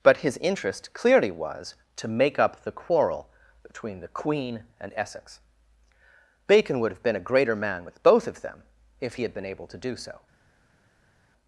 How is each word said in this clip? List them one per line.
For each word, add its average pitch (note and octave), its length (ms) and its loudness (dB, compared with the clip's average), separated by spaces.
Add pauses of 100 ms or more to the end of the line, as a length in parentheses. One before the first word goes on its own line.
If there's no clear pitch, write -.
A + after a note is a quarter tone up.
But C3+ 140 8
his C#3 200 -2
interest - 580 -4
clearly A#3 340 4
was D#2+ 460 -10 (220)
to - 100 -10
make A#2 320 0
up - 240 0
the G#2+ 80 -8
quarrel A#2 580 0 (320)
between - 380 -14
the E2+ 80 -14
Queen B2+ 560 -6 (160)
and G2 160 -14
Essex. - 440 -10 (1080)
Bacon G3 320 4
would A2+ 120 0
have - 120 -16
been A2+ 140 0
a F2 120 -8
greater B2 260 4
man G2+ 300 -6
with - 180 -20
both G#3+ 240 6
of - 140 -12
them - 220 -12 (360)
if B2 160 -8
he B2 100 -6
had G#2 100 -4
been G2 120 -10
able F2+ 220 -10
to A#2 100 -16
do B2 200 -8
so. - 240 -16 (1300)